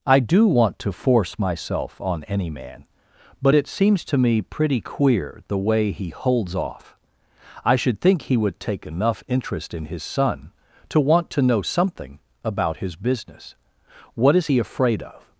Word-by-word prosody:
I 135 0 +7
do 185 - +5
want 120 - +3
to 100 - -3
force 115 -1 +1
myself 90 -6 -4
on 85 -5 -3
any 100 -4 -3
man; 75 - -12 0.6
but 135 +1 +5
it 145 -1 +4
seems 200 -2 +2
to 140 - -1
me 120 -4 +3
pretty 140 +3 -1
queer 120 - 0
the 100 - -1
way 110 +1 +1
he 95 -3 -6
holds 115 -2 -1
off. 95 - -6 0.7
I 125 - +5
should 125 -3 -1
think 185 -3 +4
he 130 - 0
would 105 -3 -1
take - - -5
enough 110 +9 -2
interest 105 - -4
in 80 -2 -7
his - - -8
son - - -2 0.4
to 155 - +3
want 160 +4 +3
to 140 - 0
know 120 -5 +3
something 170 - -2 0.2
about 85 -7 -2
his 90 -3 -6
business. 120 - -5 0.6
What 140 +8 +5
is 180 - +2
he 140 -5 +2
afraid 120 -1 0
of?" - - -17
115 Hz, 175 wpm, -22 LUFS, 95-140 Hz, 0.7 s, I